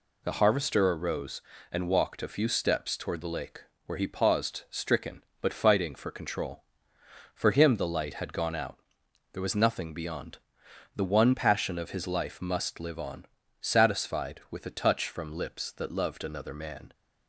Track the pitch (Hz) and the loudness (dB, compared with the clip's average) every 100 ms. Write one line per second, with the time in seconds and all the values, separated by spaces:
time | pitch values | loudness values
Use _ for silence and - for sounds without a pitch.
0 | _ _ - - 104 123 - 107 95 82 | _ _ -8 4 4 4 0 2 2 2
1 | 85 78 69 - _ - - 90 90 92 | -2 -2 -4 -12 _ -20 -6 -4 2 2
2 | - - - - 110 - - - - - | 2 -4 -8 -2 -2 0 0 0 -2 -6
3 | - 85 85 82 73 - - _ - 87 | -4 -4 -4 -6 -6 -14 -20 _ -8 -4
4 | 98 - 110 82 - - - - - 120 | -4 2 4 4 -2 -10 -12 -10 0 0
5 | - - _ _ 95 - 110 104 85 71 | 0 -12 _ _ -4 4 4 4 0 -6
6 | 82 - 76 - 73 69 _ _ _ _ | -10 -8 -8 -4 -6 -6 _ _ _ _
7 | _ - - _ 110 104 151 107 87 82 | _ -20 -20 _ 4 6 6 6 0 0
8 | 76 - 80 - 82 80 67 - _ _ | -4 -6 -6 -2 -2 -2 -6 -10 _ _
9 | _ _ _ - 92 101 113 - 80 78 | _ _ _ -6 -2 2 2 0 -8 -6
10 | 85 80 82 - _ _ - - - - | -6 -6 -10 -18 _ _ -20 -20 -12 -4
11 | 95 104 120 127 117 104 - 87 85 95 | 2 6 6 6 4 4 0 -4 -6 -6
12 | 90 90 73 - 90 90 - - 85 80 | -2 -2 -4 -6 -2 -2 -2 -6 -8 -6
13 | 69 69 - _ _ _ - 113 113 - | -8 -10 -16 _ _ _ 2 6 6 4
14 | - 78 69 69 - 80 - - 117 - | -4 -4 -4 -10 -10 -8 -8 0 0 0
15 | - - 78 80 87 - - - - 92 | -4 -6 -8 -4 -6 -6 -12 -6 -4 -2
16 | 87 76 78 73 71 73 78 71 71 _ | -4 -4 -8 -6 -8 -8 -8 -10 -16 _
17 | _ _ | _ _